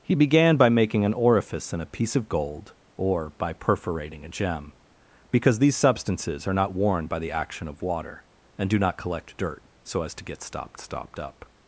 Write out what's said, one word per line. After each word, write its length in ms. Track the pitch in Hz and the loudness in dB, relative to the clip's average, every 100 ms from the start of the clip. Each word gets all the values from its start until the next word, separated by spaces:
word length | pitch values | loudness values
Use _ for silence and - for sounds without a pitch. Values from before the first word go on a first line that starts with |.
He 140 | - | 0
began 420 | 165 147 160 165 147 | 2 6 6 6 6
by 120 | 123 | 6
making 360 | 117 110 110 | 6 4 4
an 80 | 101 | 2
orifice 600 | 107 120 110 - 76 - | 2 4 4 2 -8 -6
in 80 | 85 | -8
a 40 | |
piece 300 | 80 - 113 | -8 -4 -2
of 120 | 135 107 | -2 -2
gold, 460 | 76 73 76 - _ _ - | -4 -2 -8 -16 _ _ -4
or 340 | 95 90 78 - | -2 -2 -4 -6
by 160 | 85 | -6
perforating 720 | 82 - 98 - 82 76 78 | -2 0 0 0 -6 -8 -12
a 40 | 76 | -14
gem, 480 | - 95 80 73 - _ _ _ _ _ | -4 -4 -4 -8 -20 _ _ _ _ _
because 280 | 123 135 113 | 2 4 4
these 180 | 143 135 | 2 4
substances 720 | 139 117 - 90 - 73 98 | 2 2 -2 -4 -4 -6 -2
are 80 | |
not 180 | 95 98 | 0 0
worn 340 | 92 101 90 78 | 0 0 0 -2
by 120 | 82 | -6
the 140 | 80 | -4
action 360 | 80 76 - 80 | -6 -6 -8 -10
of 140 | 73 | -8
water, 420 | 90 85 80 - _ _ _ - | -6 -6 -8 -16 _ _ _ -6
and 140 | 98 | 0
do 80 | 104 | 2
not 200 | 92 - | 0 -2
collect 380 | 90 82 - - | -6 -8 -10 -8
dirt 260 | 90 71 _ _ | -8 -8 _ _
so 180 | - 92 | -8 -6
as 120 | 80 | -6
to 100 | - | -10
get 180 | 90 78 | -14 -14
stopped 380 | - 73 69 - | -12 -12 -12 -16
stopped 400 | - 71 - - | -12 -12 -12 -12
up. 320 | 76 _ - _ | -14 _ -20 _